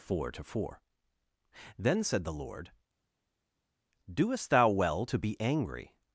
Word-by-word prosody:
Four - - -3
to - - -12
four - - -6 1.0
Then 220 - +2
said 105 - 0
the 80 -1 -6
LORD, 75 - -11 1.4
Doest 230 - 0
thou 120 -2 +8
well 95 +2 +1
to 120 - -2
be 105 -1 -3
angry? 115 - -2
110 Hz, 125 wpm, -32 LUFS, 90-150 Hz, 1.4 s, thou